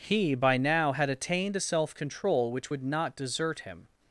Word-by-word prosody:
He, 195 -7 +2
by 130 0 +4
now, 150 +2 +3
had 145 0 0
attained 180 +9 -1
a - - -4
self 160 -3 0
control 140 - -1
which 130 +3 -6
would 145 -3 -5
not 155 +5 -2
desert 145 +4 -3
him. 95 -3 -15
145 Hz, 190 wpm, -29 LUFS, 130-165 Hz, -, by